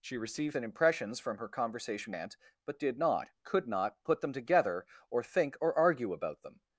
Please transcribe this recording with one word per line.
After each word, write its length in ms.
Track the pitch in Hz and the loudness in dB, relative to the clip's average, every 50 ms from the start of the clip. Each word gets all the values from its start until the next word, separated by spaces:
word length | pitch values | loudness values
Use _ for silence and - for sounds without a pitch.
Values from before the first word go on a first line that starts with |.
She 160 | - - 131 | -10 -6 -6
received 400 | 117 110 113 - - 151 151 - | -6 -6 -6 -4 -4 -4 -2 -2
and 80 | 139 120 | -4 -4
impressions 540 | 113 107 - 160 160 165 - 120 104 113 - | -4 0 4 4 4 6 4 -4 -6 -8 -6
from 180 | - 123 110 | -6 -6 -6
her 100 | 98 113 | -6 -8
conversation 640 | 101 - 139 120 113 110 120 - - 104 104 - 113 | -8 -2 -2 -2 -2 -2 -8 -6 -4 -4 -4 -4 -6
aunt, 260 | 95 85 82 107 - _ _ - _ _ _ | -6 -6 -8 -8 -12 _ _ -20 _ _ _
but 120 | - - _ | -10 -6 _
did 220 | 151 135 120 127 | -2 -2 0 2
not, 320 | 165 160 113 76 64 - _ _ _ | 0 2 2 0 -2 -6 _ _ _
could 240 | - - 190 - 120 | -2 -2 -2 0 0
not, 340 | 101 95 95 104 _ _ | -2 0 0 -2 _ _
put 180 | _ - 160 - | _ 0 0 0
them 120 | - 143 | 0 -6
together, 520 | 127 135 120 113 175 175 120 101 87 92 - _ - - _ _ | -6 -6 0 4 6 6 6 4 -2 -4 -8 _ -20 -20 _ _
or 140 | - 120 | -2 -2
think 340 | 117 - - 185 156 139 - - | -2 2 2 2 2 2 -2 -2
or 160 | 156 165 - 151 | -2 0 4 4
argue 340 | 160 175 165 127 120 98 | 4 4 4 2 -2 -4
about 300 | 87 76 90 78 76 _ | -4 -4 -4 -6 -6 _
them. 180 | - 78 78 _ _ _ _ | -16 -18 -18 _ _ _ _